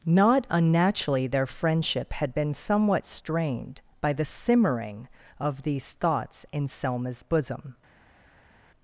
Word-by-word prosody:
Not 215 Hz, +10 st, +6 dB
unnaturally 165 Hz, -5 st, +3 dB
their 135 Hz, +1 st, +1 dB
friendship 160 Hz, +4 st, -1 dB
had 145 Hz, -4 st, -4 dB
been 150 Hz, -1 st, -1 dB
somewhat 205 Hz, +2 st, +2 dB
strained 150 Hz, -5 st, -4 dB, 0.2 s
by 150 Hz, -1 st, +1 dB
the 155 Hz, +2 st, -2 dB
simmering 125 Hz, -, +1 dB, 0.3 s
of 140 Hz, -1 st, -3 dB
these 140 Hz, -3 st, -3 dB
thoughts -, -, -2 dB
in 145 Hz, -1 st, -2 dB
Selma's 125 Hz, -2 st, -4 dB
bosom. 150 Hz, -4 st, -3 dB
150 Hz, 115 wpm, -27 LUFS, 130-170 Hz, 0.3 s, Not